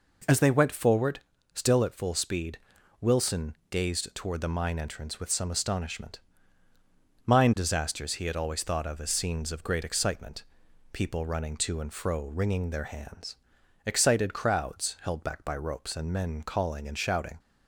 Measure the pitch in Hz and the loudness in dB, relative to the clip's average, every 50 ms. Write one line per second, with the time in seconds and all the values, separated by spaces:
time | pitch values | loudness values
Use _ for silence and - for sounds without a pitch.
0 | _ _ _ _ - - 143 - 147 139 127 143 151 143 - - - 120 110 110 | _ _ _ _ 4 4 6 6 6 6 6 6 4 4 2 2 4 4 4 6
1 | 123 139 143 - _ _ _ _ _ _ _ - - 127 123 123 113 - - - | 2 -2 -4 -6 _ _ _ _ _ _ _ 0 4 6 6 6 4 2 -2 -4
2 | 98 90 82 - - - 98 87 82 82 78 - _ _ _ - _ _ _ _ | -4 -2 -2 -2 -2 0 -2 -2 -2 -4 -8 -12 _ _ _ -20 _ _ _ _
3 | - 113 123 127 - - 101 87 80 78 78 _ _ _ - 90 90 87 87 - | 2 4 4 4 4 0 0 -2 -2 -4 -6 _ _ _ -2 0 0 2 0 -2
4 | - - _ - - 98 87 80 82 85 82 85 87 85 85 80 76 76 - - | -4 -6 _ -6 -4 -4 -2 -2 0 0 0 0 0 0 -2 -2 -4 -6 -8 -10
5 | 76 80 - - 90 - - - 92 90 87 - - - 98 90 82 80 - - | -10 -10 -8 -8 -4 -4 -2 -2 -2 -2 -2 -2 -2 0 -2 -2 -2 -6 -8 -10
6 | - - - - _ _ _ _ _ _ _ _ _ _ _ _ _ _ _ _ | -12 -14 -16 -20 _ _ _ _ _ _ _ _ _ _ _ _ _ _ _ _
7 | _ _ _ _ _ - 120 131 127 120 107 95 87 80 95 80 78 - - - | _ _ _ _ _ 6 8 8 8 8 6 4 2 0 0 0 -2 -2 -6 -6
8 | 78 73 - - 90 85 80 82 80 78 78 - - - 87 80 76 76 76 76 | -6 -6 -6 -4 -4 -4 -2 -2 -2 -2 -2 -4 -2 -2 -2 -2 -2 -4 -6 -6
9 | 76 - - - - 87 85 80 78 82 85 78 - - 90 82 78 80 - - | -4 -2 -2 0 0 0 -2 -2 -2 -4 -6 -6 -2 -2 -2 -2 -2 -2 -2 0
10 | - 104 87 - - - 73 - - - - - - _ - - - - - - | 0 0 0 -2 -10 -14 -14 -16 -18 -18 -20 -20 -20 _ -20 -20 -20 -16 -2 -2
11 | 98 82 - 82 80 80 82 80 80 76 76 - - - 85 80 76 76 - - | -2 -2 0 -4 -2 -2 -2 -4 -4 -4 -4 -4 -4 -2 -2 -4 -4 -6 -8 -4
12 | - 95 85 78 71 69 73 87 98 104 95 90 90 85 80 76 73 - - 73 | -2 -2 -2 -2 -4 -4 -2 0 0 2 2 0 0 -2 -4 -4 -6 -6 -10 -12
13 | 73 - - - - - - _ _ _ _ _ _ _ _ _ _ 107 - - | -12 -14 -16 -14 -14 -14 -16 _ _ _ _ _ _ _ _ _ _ -4 0 4
14 | - 135 117 107 104 98 - - - 117 104 85 71 64 - - - - - - | 4 4 4 4 2 -2 -4 0 0 2 2 2 0 -4 -8 -6 -6 -8 -8 -6
15 | - 95 85 76 - - - - - - 73 71 73 80 69 - _ - - 82 | -4 -4 -4 -2 -4 -6 -6 -6 -6 -6 -6 -4 -4 -6 -6 -6 _ -8 -6 -4
16 | 80 82 90 95 92 85 80 78 78 - - 104 95 85 76 73 73 71 73 - | -4 -2 -2 -2 -2 -2 -4 -6 -8 -4 -2 0 0 0 -2 -6 -8 -8 -6 -4
17 | - - 92 85 - 80 80 - _ _ _ _ _ | -2 0 0 -2 -2 -6 -12 -16 _ _ _ _ _